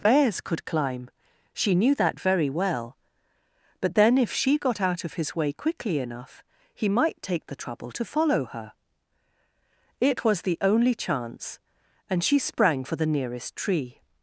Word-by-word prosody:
Bears 240 -1 +4
could 165 - -5
climb, 130 -6 -2 0.4
she 200 -5 +2
knew 235 +10 +5
that - - +1
very 185 -6 +2
well; 140 -7 -2 0.8
but 185 -1 -1
then 220 +4 +7
if 250 -4 +2
she 280 +2 +3
got 255 -8 -1
out 180 -2 0
of 170 - -6
his 155 -8 -4
way 150 -3 0
quickly 230 - -2
enough 125 0 -9 0.3
he 215 -4 -1
might 245 +11 +1
take 175 -4 -3
the 140 - -9
trouble 120 -1 -9
to 235 - -3
follow 305 +4 +1
her. - - -11 1.3
It 270 0 +2
was 210 -5 +3
the 175 -3 -1
only 230 +5 +4
chance, 120 - -5 0.5
and 180 -2 0
she 285 +7 +4
sprang 165 - +2
for 150 - -4
the 160 -1 -1
nearest 130 -5 -3
tree. 150 - -2
180 Hz, 165 wpm, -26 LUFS, 140-230 Hz, 1.3 s, then